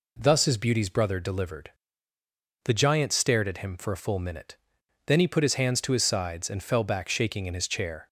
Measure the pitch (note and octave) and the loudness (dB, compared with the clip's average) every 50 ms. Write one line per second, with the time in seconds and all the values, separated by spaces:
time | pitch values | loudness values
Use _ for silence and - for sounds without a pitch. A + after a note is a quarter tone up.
0 | _ _ _ - A2+ C#3+ D#3+ D3 - D#3+ B2+ G2+ - A#2+ A#2 A2+ G#2 F2+ _ A#2+ | _ _ _ 2 4 4 6 6 4 2 2 2 2 2 2 2 0 0 _ 2
1 | A2 G2 G2 F#2 F2 G2 F#2+ F#2+ F#2 D#2+ D#2+ D2 D2 - _ _ _ _ _ _ | 2 2 0 -4 -4 -4 -2 -2 -4 -4 -6 -14 -14 -18 _ _ _ _ _ _
2 | _ _ _ _ _ _ _ _ _ _ _ _ _ - A#2 G2+ C#3+ C#3+ D#3 D#3 | _ _ _ _ _ _ _ _ _ _ _ _ _ 0 2 4 4 4 4 2
3 | C#3+ A#2+ - - - - A#2+ A2 G#2 G2 F2+ - - G2 F#2 - - - G2 - | 2 0 0 0 2 2 2 2 2 -2 -4 -6 -8 -8 -8 -6 -6 -6 -6 -4
4 | - - G#2 F#2 F2+ F2+ E2 D2 - - - _ _ _ _ _ _ _ _ _ | -4 -4 -2 -2 -4 -6 -8 -8 -14 -16 -20 _ _ _ _ _ _ _ _ _
5 | _ - C#3+ E3 F3+ D#3+ - E3 D3 C3 - - C3 B2+ B2 - - - C3 A#2 | _ 2 4 4 4 4 2 2 2 2 2 2 0 0 0 0 0 0 0 2
6 | - - A2+ G2 F2+ F2 E2+ E2+ - - G#2 F#2+ - - C3 A#2 A2 G2 G#2 F#2+ | 2 0 0 0 -2 -4 -6 -8 -8 -6 -6 -8 -4 0 0 0 2 0 -2 -4
7 | F2+ - - - A#2 G#2 - G#2 F#2+ F2+ F2 F2+ - - - - G2 E2 D#2+ D#2+ | -2 -4 -2 0 0 -2 -2 -4 -6 -4 -4 -4 -4 -4 -4 -4 -4 -6 -6 -10
8 | - _ | -14 _